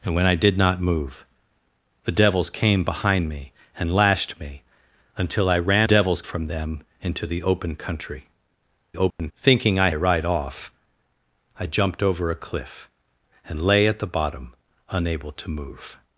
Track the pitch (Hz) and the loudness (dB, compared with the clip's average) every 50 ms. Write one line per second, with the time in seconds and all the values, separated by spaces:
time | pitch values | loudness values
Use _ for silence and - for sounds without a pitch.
0 | - 92 80 85 90 92 90 80 95 104 92 95 95 92 92 90 90 90 85 80 | -2 0 0 2 4 4 4 4 4 2 4 4 2 2 2 2 0 0 0 0
1 | 71 67 - - - _ _ _ _ _ _ _ _ _ _ _ _ _ _ _ | -2 -6 -10 -16 -20 _ _ _ _ _ _ _ _ _ _ _ _ _ _ _
2 | _ - 87 107 107 104 92 92 82 - - - - 110 101 95 85 - 80 - | _ -2 2 4 4 6 4 2 0 -2 -2 0 2 4 4 4 2 0 -4 -2
3 | - 104 95 92 85 78 73 71 71 - _ _ _ _ _ - 87 85 87 95 | 0 0 0 0 0 -2 -6 -8 -12 -14 _ _ _ _ _ -6 -4 0 2 4
4 | 104 101 98 - - - - - 76 71 69 69 _ _ _ _ _ _ _ _ | 4 4 4 2 -2 -8 -10 -12 -12 -12 -12 -16 _ _ _ _ _ _ _ _
5 | _ _ _ - 92 82 - 107 95 92 87 87 85 95 98 104 110 107 107 104 | _ _ _ -4 -4 -2 0 0 2 2 2 2 2 2 4 4 4 6 6 4
6 | 92 92 87 - - - - 85 82 80 82 80 78 78 80 76 - _ _ _ | 4 2 0 -2 -4 -8 -8 -6 -6 -4 -6 -6 -4 -6 -8 -8 -10 _ _ _
7 | - 87 80 - - 80 85 87 85 92 92 90 - 85 78 - - - 87 78 | -6 -6 -4 -4 -4 -4 -4 -2 0 0 0 0 -2 -8 -8 -8 -8 -8 -8 -8
8 | - - 76 71 - _ _ _ _ _ _ _ _ _ _ _ _ _ - 87 | -8 -12 -12 -14 -14 _ _ _ _ _ _ _ _ _ _ _ _ _ -4 -2
9 | 95 92 _ - 80 73 _ _ - 135 131 120 - 110 95 95 95 90 80 78 | -2 -2 _ -4 -10 -10 _ _ 2 2 2 4 4 2 2 4 2 2 0 0
10 | 87 90 90 82 80 85 87 78 71 69 - - - - _ _ _ _ _ _ | 0 0 0 0 0 -2 -2 -2 -2 -6 -10 -14 -18 -18 _ _ _ _ _ _
11 | _ _ _ _ _ _ _ _ _ _ _ - 92 80 - - 98 98 85 - | _ _ _ _ _ _ _ _ _ _ _ -8 -8 -4 0 0 0 0 0 0
12 | 101 98 90 85 87 82 82 - - - - 78 64 - - - - _ _ _ | 0 0 0 0 -2 -4 -4 -6 -8 -8 -8 -8 -8 -10 -18 -20 -20 _ _ _
13 | _ _ _ _ _ _ _ _ _ - - 78 82 95 101 104 104 107 107 - | _ _ _ _ _ _ _ _ _ -10 -6 -2 2 4 4 6 4 2 2 -2
14 | 107 87 82 82 78 76 - 67 65 - _ _ _ _ _ _ _ _ - 92 | -6 -4 -2 -2 -2 -2 -4 -8 -14 -16 _ _ _ _ _ _ _ _ -4 -2
15 | 85 85 82 76 78 76 - - - - 78 73 71 67 - - - - - _ | -2 -2 -2 -4 -6 -10 -12 -10 -8 -8 -8 -8 -8 -10 -14 -16 -18 -20 -20 _
16 | _ _ _ | _ _ _